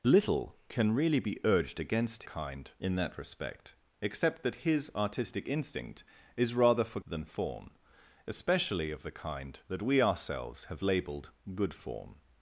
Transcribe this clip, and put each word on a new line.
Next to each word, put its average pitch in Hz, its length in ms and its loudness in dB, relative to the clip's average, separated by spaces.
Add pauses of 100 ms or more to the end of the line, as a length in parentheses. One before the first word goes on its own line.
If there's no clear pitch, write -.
Little 110 520 4 (120)
can 110 260 4
really 151 260 4
be 101 260 -2
urged 92 340 4
against 113 440 0
kind, 69 580 -8
in 92 160 0
that 90 220 -2
respect, - 580 -10 (240)
except 156 420 -2
that 120 200 -2
his 151 320 0
artistic 104 540 -2
instinct 60 560 -6 (320)
is 120 180 2
rather 120 300 6
for 107 200 -6
than 78 180 -4
form, 65 480 -6 (560)
especially 90 640 0
of 76 120 -8
the 78 80 -6
kind 69 580 -8
that 92 120 -4
we 131 200 4
ourselves 65 640 0
have 80 160 -8
labelled 90 480 0 (260)
good 95 180 0
form. 52 420 -12 (260)